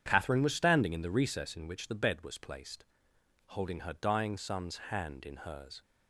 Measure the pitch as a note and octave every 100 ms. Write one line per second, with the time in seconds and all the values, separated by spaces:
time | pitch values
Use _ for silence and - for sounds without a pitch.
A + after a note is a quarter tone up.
0 | - G2 - B2+ C#3+ - E3+ E3 F#2 E2
1 | F2 G#2 C#3 - D2 E2+ D#2+ E2+ - G#2
2 | A#2 D#2+ D2+ - - C2+ C2 - - _
3 | _ _ _ _ _ - F2+ E2+ D#2+ D#2
4 | G#2 G#2+ G#2+ G2+ - G2 F2+ - - G#2
5 | D#2+ C2+ C#2+ C#2+ - D2 C2+ - _ _